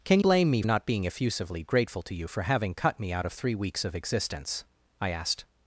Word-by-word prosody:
"'Can 190 0 +7
blame 185 -4 +6
me 120 -5 +3
not 110 -1 +2
being 105 -7 0
effusively 90 -5 -2
grateful 115 -4 +1
to 95 - -9
you 85 -1 -6
for - - -4
having 110 -10 +1
cut - - +1
me 95 -5 -5
out 90 0 -2
of 90 - -4
three 125 -4 -2
weeks 100 -2 -2
of - - -5
existence?' - - -3 0.4
I 95 - 0
asked. 85 0 -1
100 Hz, 220 wpm, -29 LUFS, 90-125 Hz, 0.4 s, Can